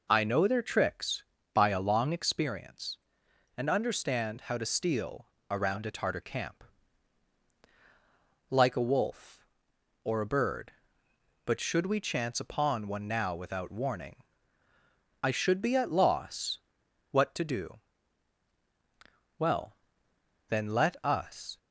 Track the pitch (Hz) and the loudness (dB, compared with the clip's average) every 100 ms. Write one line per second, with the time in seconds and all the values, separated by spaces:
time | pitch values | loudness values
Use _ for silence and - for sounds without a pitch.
0 | - 110 107 127 202 254 - 226 120 - | 4 4 4 4 4 2 2 2 2 0
1 | - - - _ _ - 104 92 98 107 | -8 -8 -12 _ _ 4 4 4 2 2
2 | 135 170 - - 151 95 - - - - | 2 -2 -4 -2 -2 -4 -12 -14 -14 -14
3 | _ _ _ _ _ - 143 190 233 - | _ _ _ _ _ -6 0 0 0 -2
4 | - 123 110 113 - 120 113 - 175 131 | -2 -2 -2 -6 -4 -4 -2 -2 0 0
5 | 82 - - _ _ 101 98 101 110 - | -2 -8 -16 _ _ 0 0 0 -6 -4
6 | - 131 - 127 92 - - _ _ _ | -4 -4 -6 -6 -8 -12 -20 _ _ _
7 | _ _ _ _ _ _ - _ - _ | _ _ _ _ _ _ -20 _ -20 _
8 | _ _ _ _ _ 131 127 127 120 135 | _ _ _ _ _ 4 4 4 2 2
9 | 110 - - - _ _ _ _ _ _ | 0 -4 -20 -20 _ _ _ _ _ _
10 | 117 110 107 143 113 64 - _ _ _ | -4 -2 0 0 0 -2 -10 _ _ _
11 | _ _ _ _ - 117 - 170 185 214 | _ _ _ _ -4 -2 0 0 0 -2
12 | - 135 120 - - - 147 120 104 101 | -2 -2 -2 -4 -6 0 0 0 -2 -6
13 | 104 113 98 85 90 95 90 98 135 98 | -2 -2 0 -4 -4 -6 -6 -4 -4 -4
14 | 69 - - _ _ _ _ _ _ _ | -10 -16 -20 _ _ _ _ _ _ _
15 | _ _ 135 - - 185 233 262 233 165 | _ _ -2 0 0 2 2 0 0 4
16 | 151 73 - - - - _ _ _ _ | 4 4 -4 -10 -8 -8 _ _ _ _
17 | _ 135 139 - 160 117 82 110 _ _ | _ 2 2 0 -4 -4 -6 -12 _ _
18 | _ _ _ _ _ _ _ _ _ _ | _ _ _ _ _ _ _ _ _ _
19 | - _ _ _ 160 113 - _ _ _ | -20 _ _ _ 0 0 -4 _ _ _
20 | _ _ _ _ _ 110 107 110 156 - | _ _ _ _ _ -2 0 2 2 0
21 | 143 110 - - - - _ | -2 -2 -4 -14 -14 -16 _